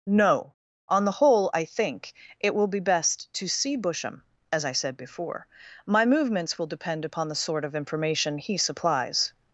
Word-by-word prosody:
No; 200 -8 +4 0.4
on 195 +1 +4
the 200 - +3
whole 220 -3 +5
I 165 - +1
think 210 +7 -4 0.3
it 205 0 +1
will 205 0 +4
be 200 0 -3
best 180 -4 +1
to 190 - -4
see 275 +10 +1
Busham, 175 - -4 0.3
as 155 -2 0
I 135 - -2
said 130 0 -1
before. 140 +6 -9 0.4
My 215 +2 +4
movements 240 - +2
will 170 - -3
depend 160 0 -6
upon 160 +1 -4
the 155 - -7
sort 155 +1 -1
of 150 0 -6
information 155 0 -1
he 195 +8 -5
supplies." 170 - +1
170 Hz, 175 wpm, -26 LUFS, 155-205 Hz, 0.4 s, whole